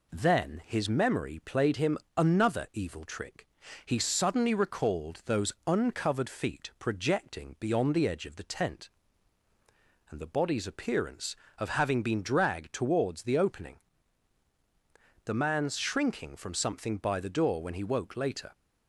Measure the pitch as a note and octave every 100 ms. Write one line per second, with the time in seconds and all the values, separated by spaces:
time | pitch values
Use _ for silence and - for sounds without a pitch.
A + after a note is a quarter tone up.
0 | _ E2+ D3+ D#3+ C#2+ D#2 - A2 G2+ A#2+
1 | B3 C#3+ C#2 D#2 - C3 D3 C3+ D3+ D3+
2 | _ - E3 F3+ A3+ F2 - A2 F2+ D#2+
3 | D#2+ - C#2+ - _ _ - - - A#2+
4 | - - F3+ A#3+ A#3+ G#3+ G3 - A#2+ F2
5 | D2+ E2 - A2 G2+ - - F#3 A#3+ -
6 | D#3+ C3+ B2 - C3+ - - _ - G2
7 | G#2 G3 - - C#2 - A2 A2+ C3+ D#3+
8 | B2+ D#2+ E2 D2+ - - D3 - - _
9 | _ _ _ _ _ _ _ _ _ _
10 | _ D2+ D#2 C3+ F3 C3 F#2+ - - A3
11 | D#2+ B1+ - - - - G#2+ - C#3 B2+
12 | A2+ A2 F#2+ C#3+ F3 E2+ D#2 - B2 F3
13 | G2+ E2+ A#2+ C#3 F#3+ - D2 C2 _ _
14 | _ _ _ _ _ _ _ _ _ _
15 | _ _ - A2 D3+ D#3 C#3+ - - C4+
16 | C#4+ - D2+ C#2 F#2+ F2 A#2+ G2+ A2+ G#2
17 | G#2 F#2+ F#2+ F#2+ D#3+ E2+ E2+ F2 G2 B2+
18 | F2+ A#2+ C#3 - - - _ _